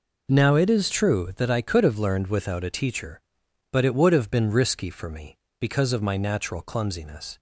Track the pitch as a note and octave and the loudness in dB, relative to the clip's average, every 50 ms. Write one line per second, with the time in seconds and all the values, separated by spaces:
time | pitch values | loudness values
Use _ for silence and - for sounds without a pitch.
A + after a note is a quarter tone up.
0 | _ _ _ _ _ - C3+ C#3 C#3 C#3+ C#3+ D3+ F3+ G3 A3+ G#3+ F#3+ - - - | _ _ _ _ _ 2 4 6 6 6 4 4 4 4 2 2 0 -2 -2 0
1 | G#3+ F#3+ B2 F#2+ F2 F2+ - - B2+ A#2+ A#2+ A#2+ A#2 - - - - D3 G#2+ G#2 | 2 2 2 2 0 -4 -4 -4 -2 0 0 -2 0 2 2 4 4 4 2 2
2 | G#2+ G2 F#2+ F#2+ G2 F#2 G#2+ G2+ - G2+ F2+ F2 F2+ F2 - - C#3 B2+ - - | 0 0 0 0 0 0 -2 -2 -2 -2 -4 -4 -4 -6 -4 -4 -4 -4 -4 -6
3 | - - - - _ _ _ _ _ _ _ _ _ _ - C3 B2+ C3+ A#2 C3 | -10 -10 -16 -18 _ _ _ _ _ _ _ _ _ _ 0 2 2 2 2 4
4 | D#3+ F3+ F3 C#3+ A2+ G#2 - A#2+ A2+ G#2+ G2+ B2 C3 - - - - F2 - - | 4 4 4 4 2 0 0 0 2 2 2 2 2 0 -2 -6 -8 -10 -10 -10
5 | - E2+ D#2 D#2 D#2 D2 - _ _ _ _ _ - A2+ - C#3 C#3 B2 B2 A2 | -12 -12 -10 -12 -14 -16 -20 _ _ _ _ _ -8 -4 0 0 0 0 0 -2
6 | G#2 G2+ G2 G2 G2 G#2 G#2 G#2 - - F#2 F2 - - - A#2 G#2+ G2+ F2+ F2 | -2 -2 -2 -2 -2 -2 -2 -4 -6 -6 -8 -10 -10 -6 -4 -2 -2 -2 -4 -6
7 | D#2 D2+ D2+ D2+ - - - _ | -10 -12 -14 -14 -14 -16 -16 _